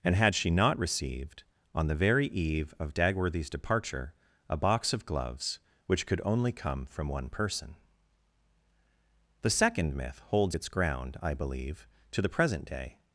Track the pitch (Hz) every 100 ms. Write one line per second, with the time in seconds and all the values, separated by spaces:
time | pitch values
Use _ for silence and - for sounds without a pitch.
0 | 90 92 110 92 87 85 117 160 87 -
1 | 67 64 76 - _ _ _ - 78 78
2 | 98 127 143 92 80 78 76 - 78 -
3 | 87 95 90 82 73 73 - 113 - 65
4 | 65 _ _ _ _ 80 95 113 - 110
5 | - 71 62 62 - - _ _ - 92
6 | - 92 98 113 120 - - 67 65 -
7 | 73 69 62 - 104 - - 78 _ _
8 | _ _ _ _ _ _ _ _ _ _
9 | _ _ _ _ 110 - 226 226 80 67
10 | 62 - - 104 98 82 - 95 85 65
11 | 65 - 85 67 69 65 67 - - _
12 | _ - 127 - 165 87 - 67 65 -
13 | _